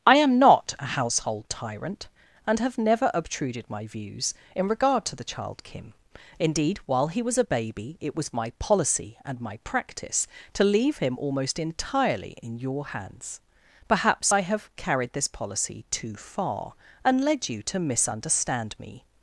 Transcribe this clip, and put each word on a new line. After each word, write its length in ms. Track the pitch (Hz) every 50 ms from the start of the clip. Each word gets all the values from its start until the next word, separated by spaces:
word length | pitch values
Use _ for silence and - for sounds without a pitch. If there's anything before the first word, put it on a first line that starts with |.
| _
I 100 | 226 262
am 240 | 294 302 269 247 247
not 340 | 277 247 156 - - - - -
a 60 | 139
household 600 | 123 - 143 127 117 - - - - 110 107 107
tyrant, 600 | _ - - 120 110 107 - - 156 202 _ - - _ _ _ _ _ _ _
and 120 | - 220 220
have 180 | 226 262 -
never 340 | - 220 220 226 226 269 - -
obtruded 560 | 170 165 - - - 151 131 120 120 - -
my 160 | 107 104 110
views 480 | 107 - 110 104 101 104 113 - - - - - - -
in 140 | - 185 196
regard 360 | 220 - 262 269 269 226 -
to 100 | - -
the 80 | - 117
child; 400 | - - - 104 98 - - _
kim 280 | - - - - 110 - _ _ _ _ - - - - -
indeed, 400 | 175 160 147 165 151 151 208 - -
while 220 | - 131 123 143 160
he 120 | 165 240
was 160 | 233 240 233
a 60 | 254
baby, 580 | 240 _ 143 120 113 110 107 - 104 127 165 -
it 120 | - 151 -
was 200 | 160 143 - -
my 160 | 120 113 120 _ _
policy 580 | - - 214 196 147 - - - - 107 - _ -
and 160 | - 135 123
my 180 | 120 110 - - _
practice 640 | - - 247 - - - - - - - - - - - - - -
to 140 | _ - 202
leave 320 | 202 208 214 247 294 294
him 200 | - 165 127 127
almost 400 | - 143 143 139 135 135 131 -
entirely 760 | - 160 160 165 - - - - 269 269 202 131 98 - - - -
in 160 | - 117 117
your 300 | 117 127 131 135 143 143
hands. 520 | - - 117 95 - - - - - - - _ _ _ _ _ _ _ - -
Perhaps 460 | _ 214 175 - 220 - - - -
I 100 | 202 202
have 340 | 185 170 214 208 - - _
carried 360 | - - 185 147 131 123 123 -
this 140 | 143 135
policy 580 | - - - 117 101 101 - - - - 110 - _
too 240 | - - - 113 107
far, 580 | 104 - - - - 190 147 107 - - - - _ - - - _ -
and 180 | 254 262 262 269
led 240 | 294 311 254 - -
you 120 | 120 104 -
to 160 | - - 190
misunderstand 960 | 175 147 120 - - - 110 110 - 160 - - - - 139 120 113 104 - -
me. 240 | 104 104 107 120 _ _ _ _